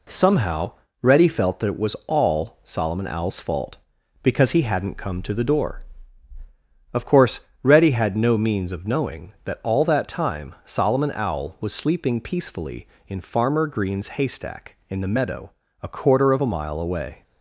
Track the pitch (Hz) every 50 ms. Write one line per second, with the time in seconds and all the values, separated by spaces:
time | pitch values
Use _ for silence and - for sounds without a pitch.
0 | _ - - - - 190 202 147 104 90 80 78 87 101 - _ _ _ _ _
1 | - 123 135 156 170 160 - - 98 92 95 - - 101 92 - 107 104 - -
2 | _ - 156 151 127 92 78 78 82 - _ _ _ - - - - 80 85 92
3 | 98 73 65 85 85 92 - - - - 80 71 64 - - - _ _ _ _
4 | _ _ _ _ - 135 120 - 135 123 - 170 143 110 101 92 92 95 - -
5 | - 101 90 90 87 - 104 110 120 135 151 151 110 65 - - - - - -
6 | - - - - - - - - - - - _ _ _ _ _ _ _ - 151
7 | - - - 139 127 113 - - - _ _ _ - 127 143 160 165 160 123 113
8 | 113 104 95 110 110 120 117 107 110 113 107 98 92 87 92 85 90 104 123 156
9 | 147 78 69 76 85 101 - _ _ - - - - 117 110 131 156 165 151 139
10 | - - - - 165 127 80 76 73 67 - - _ - - - 95 104 117 131
11 | 147 143 - - 107 95 78 69 69 76 - _ - 104 - - - 147 175 175
12 | - 131 120 113 113 - - 180 - - - 92 82 69 60 60 - _ _ _
13 | _ _ 95 92 - - - 117 117 135 147 156 160 151 - 113 101 95 98 98
14 | 101 - - - 139 127 - - - 67 50 - _ - _ _ _ _ 95 95
15 | 95 95 104 127 127 92 69 - 64 85 _ _ _ _ _ _ - - - -
16 | - 143 131 127 135 135 135 131 139 120 92 78 76 76 76 80 85 85 90 85
17 | 69 71 - - _ _ _ _